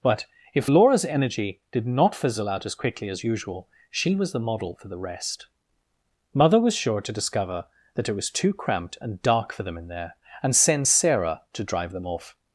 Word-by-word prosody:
But - - +1 0.3
if - - 0
Laura's 255 -3 +7
energy 110 -9 -2
did 120 -3 -2
not 145 +11 +3
fizzle 110 -7 -2
out 95 -1 -4
as - - -5
quickly 105 - -5
as 95 -1 -7
usual 100 -5 -5 0.2
she 180 +3 0
was 195 -3 -1
the 125 - -3
model 110 -6 -5
for - - -18
the 85 - -11
rest 90 -1 -7 0.9
Mother 160 +10 +7
was 230 -2 +2
sure 110 - -1
to 105 - -7
discover 100 -4 -3 0.3
that - - -3
it - - -1
was 100 - -3
too 190 +2 +1
cramped 85 - -4
and 105 -7 -9
dark 115 -1 +2
for - - -9
them 90 -4 -8
in 85 0 -14
there, 85 -1 -10 0.3
and 130 -2 +1
send 145 -2 +7
Sarah 80 -9 +4
to - - -6
drive 85 +1 -5
them 90 -1 -9
off. 85 -2 -9
105 Hz, 200 wpm, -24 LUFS, 90-135 Hz, 0.9 s, Laura's